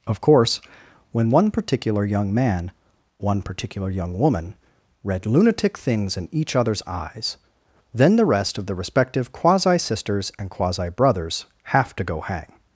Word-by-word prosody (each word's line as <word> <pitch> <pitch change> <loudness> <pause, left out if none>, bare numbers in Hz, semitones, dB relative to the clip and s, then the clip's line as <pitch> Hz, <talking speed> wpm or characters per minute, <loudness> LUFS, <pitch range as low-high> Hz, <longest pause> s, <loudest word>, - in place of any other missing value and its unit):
Of 110 -4 -3
course, 120 -6 +5 0.5
when 115 0 +1
one 180 +10 +5
particular 110 - -1
young 100 -1 -1
man 100 -8 0 0.5
one 100 0 -1
particular 95 0 -7
young 90 -1 -5
woman 85 +4 0 0.5
read 95 0 -4
lunatic 200 - +3
things 105 -8 -2
in 90 -3 -7
each 155 -2 -3
other's 110 -6 +1
eyes, 90 -1 -6 0.6
then 135 - +6
the 230 -1 +5
rest 100 - +1
of 105 - -6
the 100 - -5
respective 130 +7 -1
quasi 180 +3 +4
sisters 105 - -2
and 100 -3 -9
quasi 90 -3 -3
brothers 90 -5 +1 0.2
have - - +1
to - - -4
go - - -5
hang. - - -8
105 Hz, 155 wpm, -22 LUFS, 95-130 Hz, 0.6 s, then